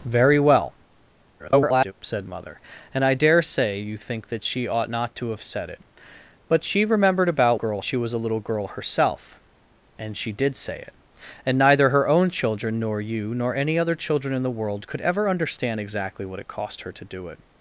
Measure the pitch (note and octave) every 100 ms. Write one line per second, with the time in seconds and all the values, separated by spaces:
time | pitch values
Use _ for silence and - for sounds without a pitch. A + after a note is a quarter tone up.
0 | B2 A#2 C3 D3 C#3+ B2+ D#2+ _ _ _
1 | _ _ _ _ - - D#3 B2+ A2 -
2 | - G#2+ F#2 F2+ E2 - - - - C3+
3 | C3+ C3 D#3 E3+ D#3+ - A2+ G2+ G#2 G#2+
4 | - A2+ - A2+ - B2+ A2+ A2+ A2 A#2
5 | A#2 - A#2+ G#2+ - G#2 E2+ D#2+ - _
6 | - - - _ _ E3 - G3+ G#3+ G#3+
7 | G3 F#3 F3+ D3+ A#2+ A#2 A2+ G#2 - B2
8 | A#2 A#2 A2+ A2 G#2 G#2+ G2 - - -
9 | C#3 C#2 - - _ _ _ _ _ -
10 | A2 G#2 A2+ G#2+ C#3 C3 - D#2+ - _
11 | _ _ - - - C3 C3+ C#3 C3+ C#3
12 | C3+ D#3+ F#3 - A#2+ G#2+ A2+ A2+ A2 G#2+
13 | G#2 A2+ G#2 A#2+ B2 B2+ D3 D#3+ E3 E3
14 | - D3+ C#3 C3 C3 A2+ G#2+ G#2 - -
15 | - F#3 G#3 F3+ D#3+ - B2 A2 G#2 G#2
16 | F#2+ - F#2+ F#2+ G2 - G#2 - - -
17 | G2 F#2 F2+ D2+ _ _